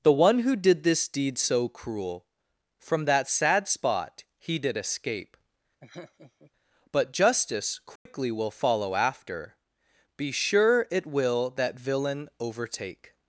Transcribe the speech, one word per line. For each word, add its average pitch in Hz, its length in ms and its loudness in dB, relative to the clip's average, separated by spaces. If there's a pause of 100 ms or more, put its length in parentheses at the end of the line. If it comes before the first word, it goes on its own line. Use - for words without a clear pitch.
The 151 100 8
one 185 260 6
who 254 160 2
did 185 280 4
this 165 240 2
deed 139 300 -4
so 123 320 0
cruel, 95 560 -8 (540)
From 156 260 -2
that 139 240 2
sad 185 380 2
spot - 560 -2 (160)
he 165 180 -4
did 131 180 -2
escape, 107 640 -6 (1500)
But 135 200 0
justice - 720 0
quickly - 480 -8
will 110 200 -4
follow 104 440 0
after, 98 600 -4 (600)
Be 139 160 -6
sure 220 580 2
it 180 160 -2
will 127 460 0
that 127 280 -4
villain 139 500 -4 (100)
overtake. 113 720 -8 (140)